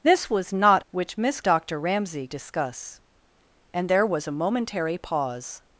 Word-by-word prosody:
This 350 -2 +5
was 195 -3 -1
not 195 0 +7
which 180 +3 -5
Miss 265 +5 0
Doctor 160 -1 +1
Ramsay 175 -6 -2
discuss, 145 -1 -7 0.7
and 180 +1 -2
there 190 +3 +5
was 155 -7 -2
a 145 - -5
momentary 180 -3 -1
pause. 130 -8 -5
180 Hz, 145 wpm, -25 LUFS, 155-205 Hz, 0.7 s, not